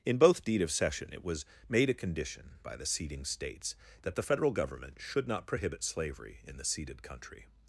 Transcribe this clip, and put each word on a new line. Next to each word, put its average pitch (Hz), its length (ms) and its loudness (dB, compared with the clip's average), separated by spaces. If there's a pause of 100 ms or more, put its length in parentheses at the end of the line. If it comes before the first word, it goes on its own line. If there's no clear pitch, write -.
In 127 140 2
both 170 260 10
deed 110 200 4
of 78 80 2
cession - 420 0
it - 100 -12
was 82 220 -4 (240)
made 127 200 4
a 123 40 2
condition - 680 -4
by 58 120 -8
the 65 120 -8
ceding 73 360 -4
States - 520 -6 (260)
that - 140 -4
the 113 80 0
Federal 143 300 4
Government 67 480 -4
should - 280 0
not 104 180 -2
prohibit 87 380 -2
slavery 71 640 -6
in 65 100 -14
the 65 80 -12
ceded - 400 -6
country. - 440 -14 (200)